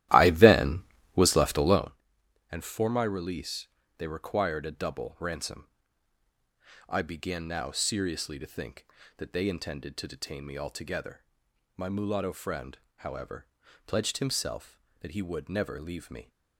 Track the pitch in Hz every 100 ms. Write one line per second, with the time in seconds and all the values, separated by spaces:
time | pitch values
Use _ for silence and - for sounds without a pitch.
0 | _ 64 87 82 110 82 69 87 - -
1 | _ - 90 80 73 - 73 95 - _
2 | _ _ _ _ _ 85 - - 110 120
3 | 113 95 87 82 73 - - _ _ _
4 | 82 78 - 107 92 78 78 73 85 71
5 | 62 - 87 78 - - 85 _ _ _
6 | _ _ _ _ _ _ - - - 95
7 | 80 80 90 87 82 85 67 - - 104
8 | 95 80 - 71 76 - 73 - _ -
9 | - - - 87 98 85 - 73 73 -
10 | 73 65 - 71 71 69 71 - 82 90
11 | - - _ _ _ _ _ - 92 101
12 | 104 101 98 - - 76 65 - _ _
13 | - 67 64 - _ _ - - - 110
14 | 107 - 135 - - 57 - _ _ _
15 | 85 95 87 82 73 98 98 - 80 85
16 | - 58 - _ _